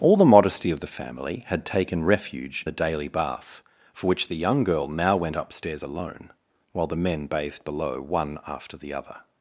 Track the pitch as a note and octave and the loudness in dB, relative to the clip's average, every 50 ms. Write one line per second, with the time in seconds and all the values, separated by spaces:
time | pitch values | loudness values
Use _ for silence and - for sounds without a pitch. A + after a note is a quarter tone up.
0 | - D#3+ G#3 G3 F#3+ C#3+ G#2+ G2+ G2+ F#2+ - - - F2 D#2+ C#2+ - D#2 - - | 8 6 8 8 10 10 10 10 10 8 0 0 -2 -2 -4 -4 -6 -10 -10 -12
1 | D2 B1 B1 B1+ C2+ D2 F2+ B2 - - F#2+ D#2+ - - - G2 F#2 - F#2+ E2+ | -12 -12 -10 -8 -8 -8 -8 -8 -6 -4 -4 -4 -4 -2 0 0 0 0 -2 0
2 | D#2+ E2+ G#2 G2+ - - - C2 C2 C2+ - - - D#2 D2+ - E2 D#2+ D#2+ D2+ | 4 4 4 2 2 -10 -10 -10 -10 -8 -10 -8 -8 -8 -4 -2 -2 -2 -2 -4
3 | D2 C#2+ - D#2+ D#2+ C#2 B1 A#1+ - - - - _ _ _ _ _ _ _ - | -6 -4 -4 -4 -4 -2 -6 -10 -12 -18 -20 -20 _ _ _ _ _ _ _ -2
4 | - F#2 F#2 - - - F2 D#2+ E2+ F#2+ C3 C#3+ A#2+ F#2+ E2 D2+ C#2+ C#2+ D2+ D#2+ | 0 0 0 0 0 -6 -4 -2 0 0 2 2 2 0 0 0 -2 -4 -2 0
5 | E2+ F#2+ G2+ F#2 E2+ D#2+ D#2 E2 - - - - - E2+ D#2 D2+ D#2 C#2 D2 E2+ | 2 2 2 2 0 -2 -2 -4 -6 -6 -12 -10 -8 -8 -8 -8 -8 -8 -8 -8
6 | F2+ D2+ - - - - - _ _ _ _ _ _ _ _ F2+ E2 D2 D#2+ E2 | -8 -8 -10 -14 -18 -20 -20 _ _ _ _ _ _ _ _ -4 -4 -2 -2 -2
7 | F2 F#2 E2 D2+ D2 C#2 C#2+ D#2 D2 D2 - - _ D2+ D2 D2+ D#2+ C#2 B1+ C2 | 0 0 -2 -2 -4 -4 -4 -4 -4 -4 -8 -10 _ -8 -6 -4 -4 -4 -6 -6
8 | C2+ D2 F2 E2+ D#2 D2 D2 D2+ - - D2 C2+ - - - D#2 D2 C#2+ C#2+ C#2 | -6 -4 -2 -2 -2 -4 -6 -10 -10 -12 -12 -12 -12 -16 -16 -14 -12 -10 -10 -10
9 | - - - - - _ _ _ | -10 -12 -20 -20 -20 _ _ _